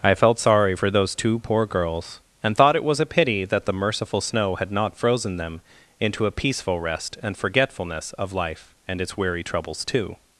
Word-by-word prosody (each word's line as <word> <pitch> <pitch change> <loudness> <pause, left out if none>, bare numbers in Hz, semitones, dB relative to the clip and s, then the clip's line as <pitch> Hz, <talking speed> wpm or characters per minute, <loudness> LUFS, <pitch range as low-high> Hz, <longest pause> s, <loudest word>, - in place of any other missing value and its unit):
I 100 -1 +6
felt 115 +3 +5
sorry 105 -5 +5
for 100 +2 0
those 100 -2 +2
two 115 0 0
poor 110 -1 +1
girls, 85 -4 -4 0.2
and 110 0 0
thought 140 +2 +8
it - - -1
was 150 0 +1
a 155 - +3
pity 120 - +2
that 100 +1 -1
the 105 - +1
merciful 105 +2 -2
snow 100 -5 0
had 95 +2 -4
not 105 +1 -1
frozen 120 -6 0
them 80 -1 -8 0.4
into 110 0 0
a 100 - -1
peaceful 95 -10 -2
rest 80 -1 -5
and - - -5
forgetfulness 90 -12 -1
of 95 -1 -6
life 85 -4 -5
and 95 -1 -5
its 95 - -5
weary 90 -4 -2
troubles, - - -5
too. - - -2
100 Hz, 200 wpm, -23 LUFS, 90-115 Hz, 0.4 s, thought